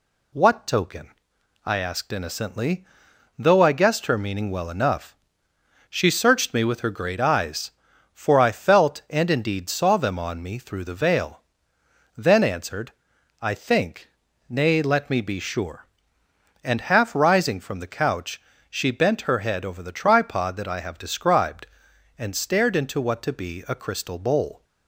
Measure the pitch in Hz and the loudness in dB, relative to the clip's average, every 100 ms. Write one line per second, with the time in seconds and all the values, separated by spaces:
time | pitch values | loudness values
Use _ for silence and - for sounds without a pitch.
0 | _ _ _ 139 196 226 - 117 90 80 | _ _ _ 4 4 4 -2 -2 -2 -12
1 | 76 _ _ _ _ _ - 101 90 90 | -18 _ _ _ _ _ -6 -4 -4 -8
2 | - 101 87 - 104 92 127 180 _ _ | -8 -8 -8 -8 -8 -4 -4 -4 _ _
3 | _ _ _ - 131 185 170 143 202 226 | _ _ _ -2 4 6 6 6 2 2
4 | - 113 101 101 104 92 85 87 135 101 | -2 -2 0 -4 -4 -4 -6 0 0 0
5 | - _ _ _ _ _ _ _ _ - | -6 _ _ _ _ _ _ _ _ 0
6 | 180 - 233 254 - 120 113 120 117 95 | 2 4 2 2 0 0 0 0 -4 -4
7 | 90 92 135 139 82 76 - _ _ _ | -6 -2 0 0 -2 -6 -12 _ _ _
8 | _ - - 139 120 - - 196 151 - | _ -6 4 6 6 2 4 6 4 -2
9 | _ 151 170 139 110 98 90 - 180 208 | _ -4 0 0 -2 -4 -6 0 2 2
10 | 120 90 85 85 90 117 - 98 90 90 | 0 -2 -6 -6 -8 -10 -10 -10 -8 -2
11 | 156 160 78 - _ _ _ _ _ _ | 0 0 -2 -10 _ _ _ _ _ _
12 | _ - 135 214 156 85 - 95 120 _ | _ -2 4 4 4 -2 -8 -10 -10 _
13 | _ _ _ _ 113 104 - 233 87 - | _ _ _ _ -6 -6 0 0 0 -10
14 | - _ _ _ _ 127 156 160 143 143 | -20 _ _ _ _ 0 2 2 2 0
15 | - 131 104 95 - - 90 - _ _ | 0 -2 -2 -6 -4 -4 -4 -8 _ _
16 | _ _ _ _ _ _ 135 117 - 190 | _ _ _ _ _ _ -4 -4 2 2
17 | 233 143 156 190 160 95 - 95 87 - | 2 2 4 4 0 -6 -8 -10 -10 -2
18 | 151 87 - - _ _ _ - 135 120 | -2 -2 -8 -14 _ _ _ -4 -4 2
19 | 175 220 - 120 110 92 95 90 90 - | 0 0 -2 -2 -2 -4 -6 -10 -12 -2
20 | 196 226 - 98 90 92 95 90 90 82 | 4 4 2 -2 -2 -4 -6 -6 -8 -12
21 | 87 - 175 165 82 - - _ _ _ | -10 -2 2 2 2 -6 -20 _ _ _
22 | _ - 110 - - 190 240 175 135 147 | _ -10 -8 -6 -2 0 0 -2 -4 -4
23 | 120 117 - 147 90 85 - 131 - 98 | -4 -4 -6 -6 -8 -8 -10 -8 -8 -10
24 | - 87 104 143 78 - _ _ | -10 -6 -2 -2 -2 -10 _ _